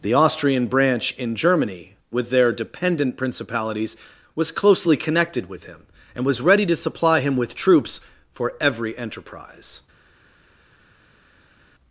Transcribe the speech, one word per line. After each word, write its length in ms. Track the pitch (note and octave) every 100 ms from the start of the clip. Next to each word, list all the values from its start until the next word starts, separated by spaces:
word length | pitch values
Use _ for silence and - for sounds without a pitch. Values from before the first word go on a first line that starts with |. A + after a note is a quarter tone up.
The 120 | G#2
Austrian 540 | B2+ D#3 - C#3+ C3 A#2+
branch 460 | C3 C3+ B2 - -
in 180 | A#2+
Germany, 600 | A2+ E3+ F3 A#2 F2+ F2 _ _
with 200 | A#2+ A2
their 220 | B2+ A#2+
dependent 680 | A2 A2 - F3+ D#3+ C3+ -
principalities, 800 | C3 - A2 A2+ A2 G#2+ A2 - - - _
was 160 | - D#3+
closely 460 | - G#3 G3 E3+ D3+
connected 540 | - D#3+ E3+ B2+ F#2
with 160 | F#2 -
him, 160 | E2 _ _ - -
and 100 | C3
was 160 | A#2
ready 240 | C#3 G#3 F#3+
to 100 | E3
supply 440 | - - E3 D#3+
him 160 | C#3 C3
with 180 | A#2+
troops 460 | - - E3+ A#2 - - _ _
for 220 | - B2 -
every 380 | D3 A2+ A2+ A2+
enterprise. 840 | A2+ G2+ E2+ E2 - - - - _ _ _ _ _ _ _ _ _ _ _ _ _ _ _ _ _ _ _ _ _